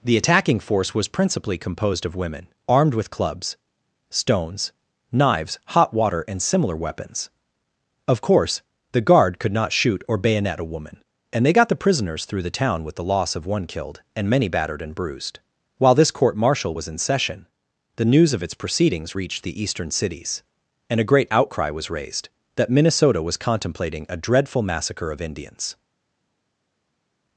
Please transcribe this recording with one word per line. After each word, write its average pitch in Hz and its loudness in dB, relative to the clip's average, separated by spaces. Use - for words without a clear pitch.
The 117 4
attacking 160 2
force 95 0
was 107 0
principally 110 -2
composed 95 -2
of 85 -6
women, 87 -6
armed 135 4
with 110 -4
clubs, 87 -4
stones, 95 -2
knives, 117 2
hot - 2
water 104 0
and 98 -8
similar 131 0
weapons. - -8
Of 127 0
course, 123 2
the 120 2
guard 107 6
could 101 -4
not 110 -2
shoot 104 0
or 110 0
bayonet 101 0
a 85 -6
woman, 78 -10
and 117 2
they 156 4
got 233 4
the - 0
prisoners 113 -2
through 98 -4
the 87 -4
town 90 -2
with 78 -10
the 87 -8
loss 95 0
of 82 -8
one 95 -4
killed 71 -10
and 104 -2
many 120 2
battered 78 -2
and 80 -10
bruised. 76 -8
While 131 6
this 151 6
court 120 2
martial 110 0
was 80 -8
in 80 -10
session 104 -4
the 117 0
news 139 6
of 95 -4
its 85 -8
proceedings 95 -2
reached 95 -6
the 92 -6
eastern 95 -6
cities, - -6
and 113 2
a 110 2
great 135 4
outcry 101 0
was 78 -8
raised, 76 -8
that 117 0
Minnesota 135 4
was 85 -4
contemplating 82 -4
a 90 -8
dreadful 127 2
massacre 85 -4
of 76 -8
Indians. 76 -10